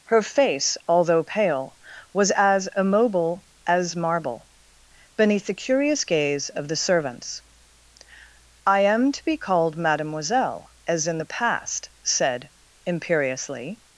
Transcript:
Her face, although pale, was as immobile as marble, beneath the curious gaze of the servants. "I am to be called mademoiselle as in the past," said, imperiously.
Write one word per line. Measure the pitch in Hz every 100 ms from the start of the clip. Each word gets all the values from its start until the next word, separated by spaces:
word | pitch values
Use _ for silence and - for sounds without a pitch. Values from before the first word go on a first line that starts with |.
Her | - 226
face, | 208 - 262 135 - - -
although | 175 170 165
pale, | 156 208 196 135 135 - - - -
was | 190 196
as | 202 196 196 190
immobile | 202 196 202 240 185 165 175 _ _ -
as | 180 175
marble, | 170 165 170 143 113 - _ _ _ _ - -
beneath | - 214 208
the | -
curious | 190 - 262 294 294
gaze | - 165 147 143 -
of | - 143
the |
servants. | 156 - 175 139 120 - - _ _ _ _ _ _ - - - - _ _
"I | 196 196
am | 202 226 269
to | -
be | - 311
called | - 180 165 160
mademoiselle | 165 151 151 156 147 247 185 95 - _ -
as | 165 156
in | 165
the | 156
past," | - 233 170 - - - _
said, | - - 151 123 - _ _ _ -
imperiously. | 170 - 165 135 127 - 127 131 226 _